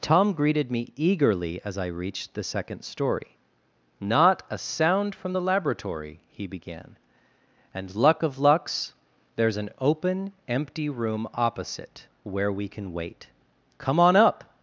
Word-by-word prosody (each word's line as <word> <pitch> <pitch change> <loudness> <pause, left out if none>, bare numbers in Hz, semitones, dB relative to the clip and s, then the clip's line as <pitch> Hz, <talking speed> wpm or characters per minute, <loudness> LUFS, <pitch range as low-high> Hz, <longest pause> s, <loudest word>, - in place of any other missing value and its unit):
Tom 195 +6 +5
greeted 150 -4 +1
me 120 -1 -3
eagerly 115 - +1
as 100 -2 -7
I 95 - -2
reached 90 +2 -6
the - - -5
second - - -5
story. - - -3 0.6
"Not 155 - +5
a - - -5
sound 190 +6 +1
from 185 -1 -6
the 185 - 0
laboratory," 85 - -2
he 100 - -8
began. 85 -3 -12 0.8
"And, 95 0 -8
luck 155 +8 +5
of 140 -4 -1
lucks, 145 +3 +3 0.4
there's 115 -2 +1
an 105 0 -4
open, 185 +8 0
empty 150 +4 -3
room 115 -4 -3
opposite, 120 -1 -4 0.2
where 100 +1 -2
we 100 0 -4
can 100 -4 -10
wait. 85 0 -8 0.5
Come 135 +5 -1
on 175 +1 +8
up." 225 +2 +6
125 Hz, 145 wpm, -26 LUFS, 100-160 Hz, 0.8 s, on